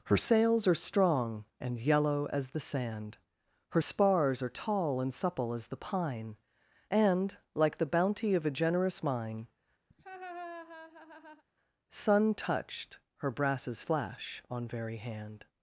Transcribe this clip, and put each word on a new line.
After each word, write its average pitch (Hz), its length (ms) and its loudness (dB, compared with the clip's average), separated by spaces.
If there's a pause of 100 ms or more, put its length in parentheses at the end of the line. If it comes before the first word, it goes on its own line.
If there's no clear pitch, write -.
Her 202 120 4
sails 226 500 4
are 175 80 6
strong 127 680 0 (140)
and 120 200 -4
yellow 147 520 2
as 135 200 -2
the 160 80 -4
sand, 110 580 -4 (520)
Her 165 120 2
spars 165 600 4
are 123 80 -2
tall 175 520 0
and 131 120 0
supple 123 400 -2
as 117 140 -6
the 135 100 -10
pine, 120 600 -4 (540)
And, 196 460 4 (180)
like 156 240 2
the 156 80 2
bounty 190 480 2
of 156 100 2
a 151 60 2
generous 170 520 0
mine, 113 440 -2 (2500)
Sun 214 460 4
touched, - 640 -6 (220)
her 139 100 0
brasses 135 520 -4
flash - 680 -4
on 120 160 -4
very 113 300 -6
hand. 107 480 -10 (180)